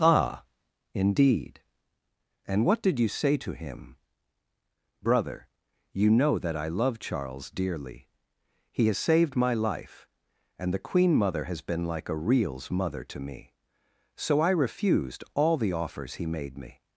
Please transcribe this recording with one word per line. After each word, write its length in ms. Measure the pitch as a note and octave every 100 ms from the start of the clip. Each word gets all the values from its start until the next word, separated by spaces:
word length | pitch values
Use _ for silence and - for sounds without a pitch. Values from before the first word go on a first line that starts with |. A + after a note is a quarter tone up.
"Ah! 420 | D#3+ C3+ B1 A#1+ _ _ _ _ _
indeed! 680 | - G2 G2+ C#3 F#2+ - - _ _ _ _ _ _ _ _ -
and 180 | G2
what 160 | C3 G#3+
did 180 | F#3+ B2+
you 80 | A2+
say 300 | - C#3+ D3
to 140 | -
him?" 460 | C2+ D#2 A1+ B1 - _ _ _ _ _ _ _ _ _ _
"Brother, 440 | G#2+ B2 D2+ G#1+ - _ _ _ _
you 160 | F#2+ G#2+
know 300 | A2+ D3 G2+
that 160 | E2+
I 140 | D#2 D#2
love 280 | F2 B2+ A#2
Charles 540 | - D2+ C2+ C2 C#2
dearly. 580 | - F#2 E2 C2 A#1 _ _ _ _ _ _ _
He 160 | - A2
has 100 |
saved 400 | G2+ - D#3+ E3
my 180 | B2+ B2
life, 520 | A#2 A2 E2+ - - - _ _ _ _ -
and 160 | F2+
the 60 | F#2
queen 380 | - F3+ F3+ C#3+
mother 280 | G2+ D#2+
has 160 | D2 E2+
been 220 | - E2+
like 240 | E2+ E2 -
a 80 |
reals 560 | D#2+ E2+ C3 F2 C2 -
mother 320 | F2+ F2+ C2+
to 160 | B1+ D2
me. 340 | C#2 B1 - _ _ _ _ _ _
So 240 | - - D3
I 120 | E3
refused 760 | F3+ B2+ - G3+ B2 C2 - -
all 220 | - D#3 D#3
the 160 | G#2+
offers 420 | E2+ E2 - C2+
he 140 | - E2
made 320 | E2 C#2 C2+
me." 200 | A#1+ - _